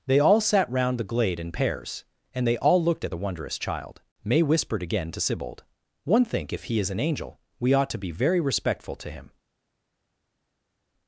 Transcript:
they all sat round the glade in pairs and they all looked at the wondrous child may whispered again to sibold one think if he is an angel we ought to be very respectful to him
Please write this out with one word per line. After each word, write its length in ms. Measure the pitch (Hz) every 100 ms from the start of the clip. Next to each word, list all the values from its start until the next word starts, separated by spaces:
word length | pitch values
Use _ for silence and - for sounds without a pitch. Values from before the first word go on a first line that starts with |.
| -
they 120 | 135
all 220 | 147 220
sat 280 | - 202 175
round 260 | 127 127 123
the 80 |
glade 340 | 104 117 104 82
in 120 | 82
pairs 540 | - 127 67 58 - _ _ _
and 140 | 127 120
they 100 | 117
all 260 | 139 180
looked 220 | 165 160
at 80 | 90
the 60 | 85
wondrous 420 | 98 82 69 -
child 420 | - 78 - - _ _
may 180 | 101 139
whispered 400 | 147 156 - 104
again 300 | 85 101 82
to 80 | 87
sibold 420 | - 95 64 - _ _ _ _
one 200 | - 226
think 280 | 240 104 76
if 120 | 90
he 140 | - 113
is 140 | 92
an 80 | 98
angel 400 | 151 143 65 - _ _
we 160 | 123
ought 160 | 135 135
to 80 | 104
be 140 | 92
very 280 | 82 139 180
respectful 540 | 143 - 123 101 -
to 160 | 71 -
him 220 | 78 71 _ _ _ _ _ _ _ _ _ _ _ _ _ _ _ _ _